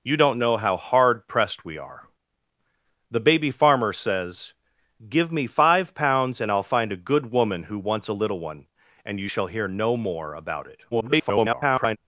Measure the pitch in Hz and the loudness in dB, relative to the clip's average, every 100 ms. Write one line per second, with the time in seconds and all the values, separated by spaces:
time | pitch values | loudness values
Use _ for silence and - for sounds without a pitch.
0 | 123 151 143 120 117 113 104 92 - 127 | -2 4 4 4 0 2 0 -2 2 4
1 | 127 117 _ 120 104 - 85 78 65 62 | 4 2 _ -2 0 -4 -12 -14 -14 -18
2 | - _ _ _ _ _ _ _ _ _ | -20 _ _ _ _ _ _ _ _ _
3 | _ 113 110 160 151 - 151 135 110 - | _ 2 4 4 0 4 4 4 2 -2
4 | 113 95 90 87 - _ _ _ _ _ | -4 -2 -4 -10 -16 _ _ _ _ _
5 | 110 147 170 165 127 - 156 180 180 - | -4 -2 0 -4 -2 2 4 4 0 -2
6 | 147 135 127 120 107 101 - 123 110 95 | 0 2 0 -4 -2 -2 0 -2 -2 -6
7 | 90 147 123 123 110 90 78 104 98 107 | -2 -2 0 0 0 -2 -6 -6 -4 -4
8 | 104 104 107 95 80 76 69 _ _ _ | -4 -4 -4 -4 -8 -12 -18 _ _ _
9 | - 101 98 - 95 87 98 98 110 120 | -10 -8 -6 -4 -4 -4 -6 -2 -2 -2
10 | 104 82 78 76 80 76 65 - _ 117 | -4 -6 -8 -10 -8 -8 -10 -20 _ -4
11 | 117 156 - 101 110 120 147 131 113 107 | 0 0 2 2 2 0 0 2 0 -2